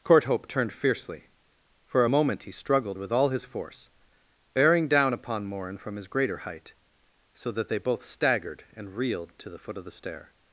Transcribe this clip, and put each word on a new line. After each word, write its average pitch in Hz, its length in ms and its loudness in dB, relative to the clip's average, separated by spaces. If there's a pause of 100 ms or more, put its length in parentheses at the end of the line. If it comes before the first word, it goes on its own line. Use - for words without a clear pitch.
Courthope 139 440 6
turned 120 260 0
fiercely; - 560 -2 (560)
for 127 180 4
a 117 60 4
moment 135 380 2
he 101 60 -12
struggled 107 480 -2
with 98 160 -6
all 131 180 2
his 131 140 -4
force, - 460 -10 (640)
bearing 160 340 4
down 139 260 4
upon 110 320 -6
Morin 98 320 -8
from 101 180 -10
his 98 120 -10
greater 120 300 -2
height, - 360 -12 (600)
so - 180 -8
that 107 160 -4
they 110 100 -2
both 120 260 -2
staggered 95 600 -2 (100)
and 101 220 -12
reeled 104 420 -4
to - 120 -14
the 85 80 -14
foot 98 220 -12
of 92 60 -12
the 90 80 -12
stair. 80 420 -12 (180)